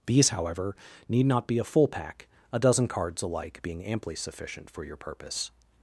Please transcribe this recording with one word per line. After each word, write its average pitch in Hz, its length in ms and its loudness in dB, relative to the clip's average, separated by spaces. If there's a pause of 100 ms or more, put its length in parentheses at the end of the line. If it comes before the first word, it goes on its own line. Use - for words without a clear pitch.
These, 131 220 6
however, 90 460 -4 (320)
need 123 200 4
not 123 200 2
be 117 120 0
a 113 40 -2
full 151 240 4
pack, - 400 -10 (240)
a 123 60 -2
dozen 123 300 6
cards 85 340 -4
alike 80 420 -6
being 87 220 -8
amply 104 300 -6
sufficient - 560 -12
for 82 140 -10
your 73 120 -12
purpose. - 540 -10 (320)